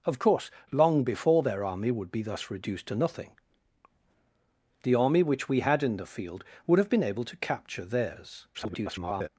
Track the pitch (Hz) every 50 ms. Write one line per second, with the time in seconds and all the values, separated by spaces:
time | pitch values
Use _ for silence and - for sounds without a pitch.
0 | _ 175 143 - - 220 185 - - - - - - _ - 135 156 165 160 147
1 | 127 127 104 - - 160 160 165 143 - 98 101 101 95 92 92 107 123 123 110
2 | 95 90 - 113 104 107 101 - - - 104 92 - 110 98 90 - - 101 110
3 | 160 165 - - - - _ _ _ _ _ _ _ _ _ _ _ _ _ _
4 | _ _ _ _ _ _ _ _ _ _ _ _ _ _ _ _ - 127 123 120
5 | 123 135 156 180 180 151 139 131 - - 135 127 - 135 147 143 143 127 107 92
6 | 90 - - - 98 85 85 98 - - - - _ - 170 185 202 202 247 226
7 | 160 104 98 117 120 - - - - - 143 - _ - - - 90 90 117 123
8 | 117 85 73 - - - - - - _ _ - - 107 87 110 107 90 - 92
9 | 87 90 98 92 90 78 _